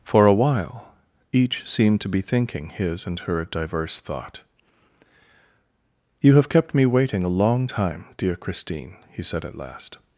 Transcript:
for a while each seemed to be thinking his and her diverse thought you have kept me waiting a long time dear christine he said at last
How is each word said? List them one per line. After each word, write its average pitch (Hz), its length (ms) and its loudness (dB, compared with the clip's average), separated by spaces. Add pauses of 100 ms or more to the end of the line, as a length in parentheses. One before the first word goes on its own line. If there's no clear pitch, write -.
for 104 220 4
a 101 80 8
while 113 600 0 (380)
each 127 360 0
seemed 107 340 2
to 104 80 -6
be 98 120 0
thinking 117 480 -4
his 87 380 -4
and 87 140 -6
her 82 240 -2
diverse 80 540 -6
thought - 440 -10 (1800)
you 139 160 6
have 143 140 6
kept - 260 0
me 135 100 4
waiting 123 380 0
a 90 60 0
long 113 380 2
time 90 420 -4 (100)
dear 90 180 -2
christine - 600 -8 (140)
he - 120 -10
said 82 220 -4
at 71 120 -12
last 64 420 -12 (180)